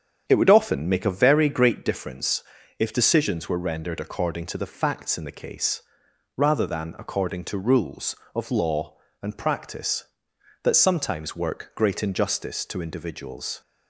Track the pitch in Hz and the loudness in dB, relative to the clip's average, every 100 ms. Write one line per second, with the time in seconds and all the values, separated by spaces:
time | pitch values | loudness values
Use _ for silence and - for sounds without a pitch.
0 | _ _ _ 120 117 214 - 71 82 92 | _ _ _ 6 8 8 6 -2 0 2
1 | 107 92 127 151 151 123 123 - - - | 2 4 6 6 4 4 4 4 -2 -4
2 | - 65 - - - - _ _ 113 - | -8 -6 -4 -4 -8 -20 _ _ -2 2
3 | - 160 139 85 - 90 87 80 80 80 | 4 4 2 -4 -2 -2 0 -2 -4 -6
4 | - - 87 82 85 90 95 - 151 - | -6 -2 -2 -2 -6 -6 -8 -2 -2 -2
5 | - - 76 - - - - - _ _ | -6 -6 -6 -10 -12 -6 -6 -6 _ _
6 | _ _ _ - 143 143 90 82 80 - | _ _ _ 0 2 2 0 -2 -6 -10
7 | - 101 92 90 85 98 101 131 78 - | -6 -2 -2 -4 -6 -4 2 2 2 -6
8 | - - - 117 - 120 82 76 73 _ | -8 -10 -8 -8 -2 -2 0 -2 -4 _
9 | _ _ 104 - 156 143 - - - - | _ _ -10 -4 -2 -2 -6 -8 -6 -8
10 | - _ _ _ _ _ 123 110 190 175 | -10 _ _ _ _ _ 0 4 2 0
11 | - 80 80 85 82 - - - 107 92 | -2 -6 -6 -4 -4 -4 -12 0 0 2
12 | 101 95 101 - 69 - - 92 82 80 | -2 0 -2 -2 -6 -8 -8 -6 -6 -6
13 | 85 78 67 64 - - _ _ | -8 -8 -12 -10 -10 -12 _ _